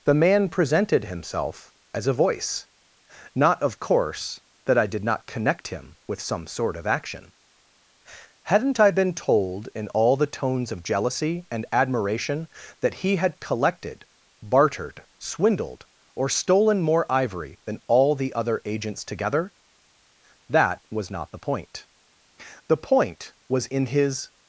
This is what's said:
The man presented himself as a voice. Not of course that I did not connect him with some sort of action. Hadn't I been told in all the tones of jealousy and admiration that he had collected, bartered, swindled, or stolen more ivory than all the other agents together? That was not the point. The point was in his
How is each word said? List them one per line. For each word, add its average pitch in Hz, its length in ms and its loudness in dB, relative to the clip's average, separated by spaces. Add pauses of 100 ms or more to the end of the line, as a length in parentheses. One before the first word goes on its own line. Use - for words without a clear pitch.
The 147 120 4
man 185 340 4
presented 156 560 2
himself 80 680 -8 (180)
as 104 140 -2
a 131 60 2
voice. - 540 -2 (680)
Not 147 260 2
of 135 160 -2
course - 640 -2 (240)
that 127 120 4
I 110 100 2
did 98 160 -6
not 110 240 -4
connect 127 400 -4
him 71 300 -12 (100)
with 101 120 -6
some 85 280 -6
sort 107 280 -4
of 85 120 -6
action. - 460 -4 (1080)
Hadn't 240 360 2
I 208 100 8
been 185 240 2
told 101 600 0
in 107 140 -6
all 117 280 4
the 139 160 0
tones 127 380 -4
of 95 100 -8
jealousy 123 680 -2
and 113 200 -6
admiration 127 760 0 (320)
that - 160 0
he 196 220 0
had 170 220 -2
collected, 131 680 -2 (360)
bartered, 117 640 2 (140)
swindled, 127 680 -2 (300)
or 135 140 -2
stolen 202 520 2
more 160 280 2
ivory 87 560 -2
than 107 200 -8
all 135 300 4
the 131 180 -4
other 113 320 -2
agents 107 400 -6
together? 120 480 -4 (960)
That 123 400 2
was 107 220 -6
not 85 220 -8
the 87 80 -14
point. - 480 -6 (800)
The 160 100 4
point 147 560 0 (160)
was 127 160 0
in 135 220 -2
his 139 440 -2 (160)